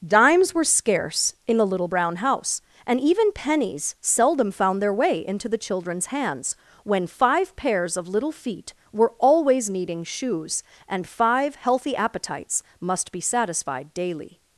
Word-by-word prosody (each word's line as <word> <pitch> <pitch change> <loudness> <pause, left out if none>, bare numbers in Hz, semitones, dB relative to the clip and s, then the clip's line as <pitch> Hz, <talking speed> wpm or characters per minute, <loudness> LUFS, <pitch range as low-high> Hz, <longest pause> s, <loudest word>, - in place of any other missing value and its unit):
Dimes 330 - +6
were 330 - +3
scarce 300 - +3
in 230 -1 +2
the 220 -2 +4
little 185 -2 -2
brown 175 -1 -1
house, 265 +6 0 0.3
and 245 +1 +1
even 395 +8 +3
pennies 245 - -2
seldom 245 -4 +3
found 190 0 0
their 205 -1 +1
way 180 - +1
into 200 +5 -5
the 230 - 0
children's 180 -4 -4
hands 275 +1 -3 0.3
when 200 -3 0
five 325 - +1
pairs 185 - -1
of 180 -1 -6
little 215 +11 -2
feet 240 - -10 0.2
were 230 +2 +3
always 260 -4 +5
needing 180 -3 -5
shoes, 165 -4 -4 0.2
and 190 -2 -5
five 250 - +1
healthy 255 +2 -1
appetites 225 +3 -3 0.2
must 185 +1 -2
be 180 - -9
satisfied 160 - -2
daily. 180 -1 -7
210 Hz, 150 wpm, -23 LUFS, 180-260 Hz, 0.3 s, Dimes